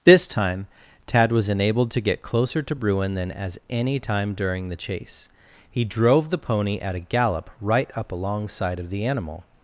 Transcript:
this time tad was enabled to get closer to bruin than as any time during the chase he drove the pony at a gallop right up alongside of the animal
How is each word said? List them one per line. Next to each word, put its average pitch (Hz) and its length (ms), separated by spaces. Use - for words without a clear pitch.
this 180 220
time 95 420
tad 117 260
was 110 180
enabled 107 420
to 123 100
get 104 200
closer 123 400
to 147 140
bruin 98 400
than 92 180
as 95 260
any 123 320
time 101 340
during 92 340
the 87 80
chase - 520
he 120 140
drove 120 460
the 170 80
pony 104 420
at 92 160
a 90 40
gallop 98 500
right 113 360
up 113 160
alongside 95 680
of 87 100
the 101 140
animal 92 400